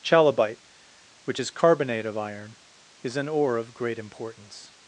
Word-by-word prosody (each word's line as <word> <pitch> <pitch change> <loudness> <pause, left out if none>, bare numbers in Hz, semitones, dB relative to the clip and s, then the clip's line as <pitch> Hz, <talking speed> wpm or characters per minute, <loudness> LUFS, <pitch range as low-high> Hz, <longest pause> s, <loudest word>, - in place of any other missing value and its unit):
Chalybite, 145 - +5 0.7
which - - -4
is - - -3
carbonate 145 -10 +3
of 110 0 -6
iron, 105 +1 -9 0.5
is 130 +1 -6
an 140 +1 -2
ore 150 -6 +1
of 115 +2 -7
great 115 -1 -5
importance. 110 -1 -14
115 Hz, 150 wpm, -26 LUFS, 110-145 Hz, 0.7 s, Chalybite